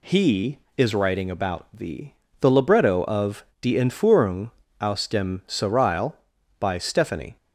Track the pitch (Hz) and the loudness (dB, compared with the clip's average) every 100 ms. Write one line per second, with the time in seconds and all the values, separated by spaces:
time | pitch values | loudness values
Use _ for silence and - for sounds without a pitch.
0 | - 185 180 98 113 143 _ - 120 104 | 0 2 2 2 -2 -8 _ -2 0 2
1 | 95 95 92 90 95 85 - - 90 67 | 0 0 -4 -4 -6 -6 -12 -12 -10 -10
2 | 143 _ _ _ 139 131 131 220 120 90 | -14 _ _ _ 4 4 4 4 4 2
3 | 95 107 104 101 _ _ 123 117 127 - | -2 -2 -4 -6 _ _ -2 0 0 2
4 | 214 202 104 92 113 _ _ _ 107 101 | 4 4 4 -2 -10 _ _ _ -4 -4
5 | - 107 92 92 _ - 104 120 117 85 | -2 -2 -2 -6 _ -6 -2 0 0 0
6 | 127 - _ _ _ _ 101 90 - - | -6 -8 _ _ _ _ -4 -4 -4 -2
7 | 156 82 62 - _ | -2 -4 -10 -18 _